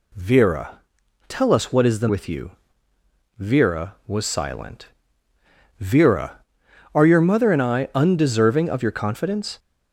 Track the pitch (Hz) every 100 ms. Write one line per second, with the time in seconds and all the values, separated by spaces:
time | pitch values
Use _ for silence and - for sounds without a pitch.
0 | _ 101 92 131 104 76 - - _ _
1 | _ _ _ - 262 131 - 127 123 107
2 | 113 98 - 76 85 _ _ _ _ _
3 | _ _ _ - 98 139 110 80 90 _
4 | - 104 - - 71 58 53 - - _
5 | _ _ _ _ _ _ _ _ 95 131
6 | 156 87 64 - _ _ _ _ _ 151
7 | 160 170 170 220 233 156 123 120 - 127
8 | 170 175 147 113 110 139 170 127 113 -
9 | 107 107 170 208 - - _ _ _